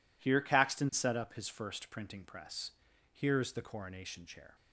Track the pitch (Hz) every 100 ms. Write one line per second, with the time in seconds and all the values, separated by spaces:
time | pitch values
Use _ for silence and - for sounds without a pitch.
0 | _ _ 135 139 - 139 135 - 139 -
1 | 127 117 113 - 98 - 107 - - -
2 | 101 101 90 95 78 - - _ _ _
3 | _ - 143 139 123 - - 107 95 92
4 | 92 - 85 - 71 _ _